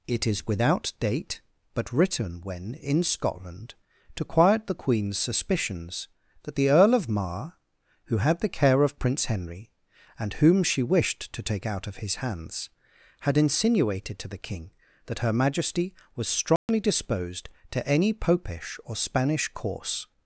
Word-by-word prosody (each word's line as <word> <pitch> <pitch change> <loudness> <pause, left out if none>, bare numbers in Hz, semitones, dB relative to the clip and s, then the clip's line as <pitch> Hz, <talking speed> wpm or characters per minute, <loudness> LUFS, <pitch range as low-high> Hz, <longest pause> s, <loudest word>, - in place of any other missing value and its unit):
It 120 -1 -1
is 105 -2 -2
without 110 -3 +1
date, - - -3 0.3
but - - -4
written 120 - +1
when 95 +3 -8
in 145 +3 0
Scotland, 90 - -3 0.4
to - - -4
quiet 195 +7 +5
the 190 - -2
queen's 105 -9 -1
suspicions, 95 - -1 0.4
that - - -10
the 140 0 +3
Earl 190 - +8
of 240 -8 +2
Mar, 105 - -4 0.5
who 115 - -1
had 155 - +2
the 215 - -1
care 140 -3 +4
of 145 0 0
Prince 130 +4 +1
Henry, 95 -1 -6 0.5
and 105 -3 -5
whom 170 +5 +6
she 135 -6 +2
wished 120 - +1
to - - -7
take 105 -2 -3
out 100 -3 -4
of 100 - -9
his 100 -4 -2
hands, 100 -12 -6 0.5
had 140 0 +1
insinuated 140 - +2
to - - -8
the 100 +1 -10
king 95 -2 -10 0.3
that - - -6
her 115 -1 0
majesty 165 - 0 0.2
was 115 -4 -4
strongly 165 - +2
disposed 95 - -1 0.2
to - - -4
any 160 +9 +4
"popish 170 - -2
or 115 - -8
Spanish 135 +7 +1
course." - - -5
120 Hz, 155 wpm, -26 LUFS, 100-160 Hz, 0.5 s, Earl